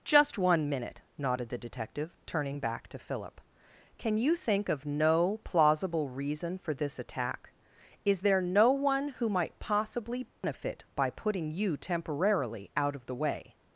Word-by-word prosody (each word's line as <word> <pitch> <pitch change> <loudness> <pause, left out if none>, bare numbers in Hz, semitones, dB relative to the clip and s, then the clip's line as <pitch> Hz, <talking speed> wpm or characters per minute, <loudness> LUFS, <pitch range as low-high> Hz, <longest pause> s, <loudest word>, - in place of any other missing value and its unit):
"Just 290 -4 +6
one 175 -5 +4
minute," 135 -4 -4
nodded 125 -4 -2
the 120 - -5
detective, 125 +7 -6
turning 145 -3 -2
back 115 -4 -4
to - - -9
Philip. - - -7 0.6
"Can 215 -2 0
you 280 +10 +3
think 205 - 0
of 145 -1 -1
no 160 +7 +3
plausible 155 -1 +3
reason 150 +7 -3
for 175 -4 -3
this 145 +1 -2
attack? 125 0 -5 0.5
Is 200 -3 +3
there 195 -1 +4
no 200 +7 +6
one 275 +1 +1
who 245 -4 -2
might 180 -5 -1
possibly 220 +4 0
benefit - - -6
by - - +1
putting 190 -8 -2
you 180 -2 -1
temporarily 165 - 0
out 145 -1 +1
of 130 -3 -12
the 125 - -5
way?" 150 +3 -3
165 Hz, 155 wpm, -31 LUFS, 145-210 Hz, 0.6 s, Just